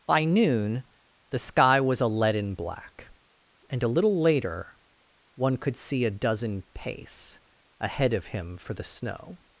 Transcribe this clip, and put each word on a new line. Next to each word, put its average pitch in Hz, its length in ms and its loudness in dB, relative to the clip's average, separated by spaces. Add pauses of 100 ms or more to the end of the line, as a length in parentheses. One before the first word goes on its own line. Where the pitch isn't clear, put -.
By 156 200 4
noon 127 580 2 (460)
the 123 100 -2
sky 135 400 4
was 131 220 2
a 123 60 2
leaden 107 480 0
black, 82 520 -10 (640)
and 123 140 -2
a 120 40 2
little 180 340 2
later 107 560 0 (580)
one 131 220 2
could 135 180 -4
see 127 300 0
a 110 60 0
dozen 107 520 -2 (100)
pace - 640 -6 (400)
ahead 120 340 0
of 98 140 -4
him 87 300 -8
for - 160 -10
the 95 100 -8
snow. - 560 -8 (200)